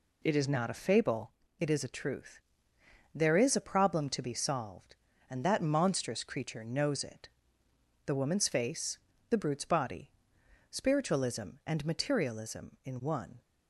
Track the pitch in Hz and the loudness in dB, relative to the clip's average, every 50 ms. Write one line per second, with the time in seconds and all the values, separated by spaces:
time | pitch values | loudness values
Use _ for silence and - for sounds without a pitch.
0 | _ _ _ _ _ 156 147 147 139 135 139 127 117 113 110 - - - 190 226 | _ _ _ _ _ 2 2 2 2 2 0 0 -2 -4 -6 -4 0 4 4 4
1 | 226 - 117 110 110 - _ _ _ _ _ _ 170 147 156 143 - 123 - - | 4 4 0 -2 -4 -10 _ _ _ _ _ _ 0 0 0 0 0 -6 -8 -6
2 | - 147 120 - - - - - _ _ _ _ _ _ _ _ _ - - - | -4 -4 -4 -4 -10 -18 -20 -20 _ _ _ _ _ _ _ _ _ -20 -20 -20
3 | _ _ - 147 160 156 160 185 247 277 - 190 - - - 196 196 190 180 165 | _ _ -2 2 4 6 6 6 6 6 4 0 -2 0 2 4 4 4 4 0
4 | 147 135 - - 123 123 117 - - - 143 127 113 104 92 90 _ _ - _ | 0 0 -4 -4 -4 -6 -4 -2 -2 -2 -2 -2 -4 -6 -12 -18 _ _ -20 _
5 | _ _ _ _ _ _ 131 127 127 180 214 - 175 151 151 156 175 196 180 - | _ _ _ _ _ _ -8 -2 2 2 2 2 2 2 4 4 4 4 2 0
6 | - - 113 - - - - 143 123 - - 120 110 113 123 139 147 147 143 131 | -4 -4 -6 -8 -8 -6 -6 -6 -6 -6 -10 -10 -8 -4 0 0 0 0 0 -2
7 | - - - - - - _ _ _ _ _ _ _ _ _ _ _ _ _ _ | -6 -8 -12 -18 -20 -20 _ _ _ _ _ _ _ _ _ _ _ _ _ _
8 | _ - 143 135 135 139 175 202 - - - 135 120 123 160 - - - - _ | _ -2 0 0 2 2 2 2 0 2 2 0 0 0 -4 -6 -6 -6 -8 _
9 | _ _ _ _ _ _ 233 214 - 151 139 - - _ 175 160 131 - 87 80 | _ _ _ _ _ _ 0 2 2 0 -2 -2 0 _ 2 2 2 0 -6 -10
10 | - _ _ _ _ _ _ _ _ _ - _ _ _ - - - 262 277 285 | -12 _ _ _ _ _ _ _ _ _ -20 _ _ _ -12 -2 0 2 2 2
11 | 254 - 165 139 131 123 - - 104 - - - _ - 156 156 143 160 160 - | 2 0 0 0 0 -2 -2 -4 -10 -10 -12 -12 _ -4 -4 -2 -2 -2 -2 -2
12 | - - 285 233 156 123 113 110 110 - - - - - - _ _ 135 131 123 | -2 0 0 0 0 -2 -4 -6 -8 -8 -10 -10 -12 -14 -18 _ _ -10 -8 -6
13 | 123 151 160 127 95 - - 120 _ _ _ _ _ | -4 -4 -4 -4 -6 -8 -16 -20 _ _ _ _ _